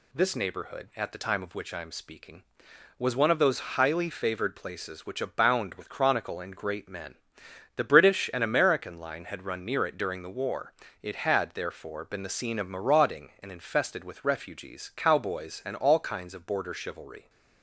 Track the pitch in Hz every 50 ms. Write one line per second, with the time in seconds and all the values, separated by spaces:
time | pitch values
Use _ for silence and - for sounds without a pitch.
0 | _ _ _ 123 180 190 - 127 101 92 - 92 85 - 90 - - - _ 107
1 | 104 - - - - 113 107 95 92 85 - 101 87 - - 87 85 82 - -
2 | - - 80 76 - - 76 101 _ _ _ _ - - - - - - _ _
3 | 123 127 117 127 143 160 170 151 156 139 123 - - - - - 131 139 160 175
4 | 175 170 - - - 113 113 104 107 98 - - - 95 90 85 - - 80 -
5 | - - 95 - 110 98 _ - 110 120 127 120 107 92 - - 90 - - -
6 | 135 135 131 117 - - 85 90 90 95 95 - - 104 104 104 - - 95 87
7 | 78 73 - _ _ _ _ - - - - - - _ _ - 120 - 143 156
8 | 175 196 190 - - - - 127 117 110 113 139 175 190 165 - - 95 87 85
9 | 82 80 80 82 87 - 101 92 95 98 90 90 90 104 131 135 98 87 - 90
10 | 101 95 92 92 90 92 98 123 135 131 95 73 - - _ _ - - _ _
11 | - 107 104 - - 160 147 110 87 85 - 98 87 85 - - - 82 78 78
12 | 80 _ - 98 98 95 - - 127 117 113 110 95 92 95 92 101 123 147 156
13 | 147 120 - 76 73 - - _ - 98 92 85 - - - 147 135 - - -
14 | 92 90 92 - - 139 139 - - - 82 - - 64 60 - - - _ -
15 | - 160 156 143 110 101 87 78 80 80 - - - 98 107 - - 139 156 160
16 | - - 110 92 90 87 92 90 85 - 101 98 90 90 87 - - 92 78 78
17 | 73 69 - - - _ _ _ _ _ _ _